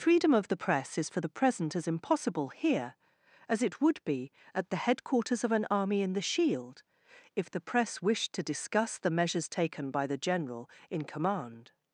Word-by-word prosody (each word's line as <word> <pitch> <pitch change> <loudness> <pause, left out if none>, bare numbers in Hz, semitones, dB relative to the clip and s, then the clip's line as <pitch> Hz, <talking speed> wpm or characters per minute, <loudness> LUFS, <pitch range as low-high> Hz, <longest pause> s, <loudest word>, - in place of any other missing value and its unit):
Freedom 335 -2 +7
of 210 -5 +4
the 195 - 0
Press 135 +4 0
is 160 -1 -1
for 180 - -2
the 165 - -3
present 180 - +1
as 170 -1 -3
impossible 165 - 0
here 310 - 0 0.6
as 225 +1 +2
it 230 +3 -1
would 315 +1 +4
be 135 -2 -3 0.2
at 190 0 -2
the 190 - -1
headquarters 245 -1 +1
of 235 - +2
an 220 -1 +3
army 200 0 +2
in 190 -1 0
the 200 - -1
shield 130 - 0 0.5
if - - -2
the - - -4
Press 240 -3 0
wished 210 +4 +1
to 185 - -3
discuss 210 +9 -1
the 180 - +1
measures 170 -1 +1
taken 155 -6 -2
by 140 0 0
the 140 0 -2
general 135 -6 -3 0.2
in 165 -5 -4
command. 145 - -4
180 Hz, 190 wpm, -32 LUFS, 150-225 Hz, 0.6 s, Freedom